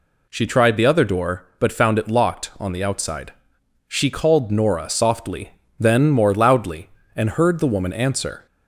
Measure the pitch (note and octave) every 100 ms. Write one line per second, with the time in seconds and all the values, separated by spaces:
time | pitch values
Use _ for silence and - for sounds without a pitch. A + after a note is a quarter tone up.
0 | _ _ _ - A2+ C3 A#2+ G#2+ A#2+ D#3+
1 | A2+ F2+ F2 F2+ _ _ A#2 - A#2 G#2+
2 | G#2+ A#2 G#2 - - - G2+ F2+ G2 F#2+
3 | - D2+ C2+ _ _ _ _ _ _ -
4 | C#3+ - D#3+ D#3+ A2 G#2 A2 E2 D2+ -
5 | A#2 A2+ - E2+ - _ _ _ A2+ A#2
6 | D3+ C3 G#2 G2+ A#2 C3 F#2+ D#2 - _
7 | _ - A2 - E3+ E3+ D3+ G2+ F#2 F2
8 | C3 B2+ - - _ _